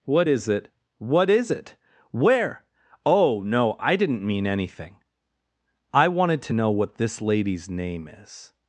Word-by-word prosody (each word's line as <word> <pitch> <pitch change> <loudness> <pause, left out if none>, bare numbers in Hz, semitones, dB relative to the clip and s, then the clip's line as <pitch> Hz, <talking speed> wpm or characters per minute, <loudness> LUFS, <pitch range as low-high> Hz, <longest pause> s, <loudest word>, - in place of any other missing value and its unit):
"What 160 +4 +2
is 120 -7 0
it, 105 -1 -2 0.3
what 170 - +2
is 230 +3 +3
it? - - -6 0.3
Where?" - - +2 0.4
"Oh, 110 - +4
no, 110 +2 0
I 180 - +2
didn't 130 - -1
mean 100 -1 -2
anything... 100 -2 -5 1.0
I - - +6
wanted 175 -6 +1
to - - -6
know 110 -1 +1
what 105 -1 -2
this 115 0 -3
lady's 100 -4 -2
name 90 -3 -7
is." - - -20
110 Hz, 150 wpm, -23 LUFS, 100-160 Hz, 1.0 s, I